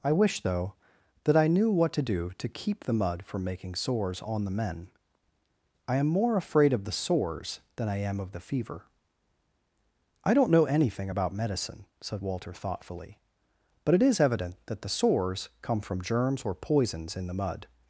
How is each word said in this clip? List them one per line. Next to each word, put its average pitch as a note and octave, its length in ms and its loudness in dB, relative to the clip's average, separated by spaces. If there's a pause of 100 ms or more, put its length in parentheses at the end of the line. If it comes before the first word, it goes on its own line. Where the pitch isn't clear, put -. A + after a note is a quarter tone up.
I C#3 80 0
wish, F#3+ 300 2
though, F2+ 320 0 (520)
that D3+ 120 6
I D#3 100 6
knew G3 240 4
what E3 220 2
to - 80 0
do F2+ 380 0
to - 100 -6
keep - 360 -6
the B2 80 0
mud F#2 300 0
from F#2+ 200 -6
making F#2 320 -6
sores G2+ 460 -2
on G#2+ 240 -4
the F#2+ 40 -4
men. F#2 380 -4 (1000)
I B2+ 100 0
am C#3 80 2
more G#3 320 2
afraid D3 340 4
of G#2 140 0
the F2+ 60 -6
sores F2 680 -4 (160)
than A2 140 -4
I G2+ 80 -2
am G2 240 -2
of F#2+ 100 -8
the G2 80 -10
fever." G#2+ 460 -6 (1400)
"I G#3+ 100 4
don't B3 180 4
know E3 140 8
anything B2 440 0
about F#2 240 0
medicine," G2+ 540 -6 (140)
said G2 220 -8
Walter F#2 320 -6
thoughtfully, F2+ 680 -8 (680)
"but D#3 80 6
it F#3 80 4
is B3+ 180 4
evident F2+ 460 2
that A2 160 -8
the G2+ 80 -8
sores F#2+ 580 0 (140)
come A2+ 180 -2
from F#2 220 -4
germs B2 420 0
or G2 100 -2
poisons G#2+ 600 -2
in F#2 100 -6
the F2+ 140 -6
mud. F2 260 -4 (240)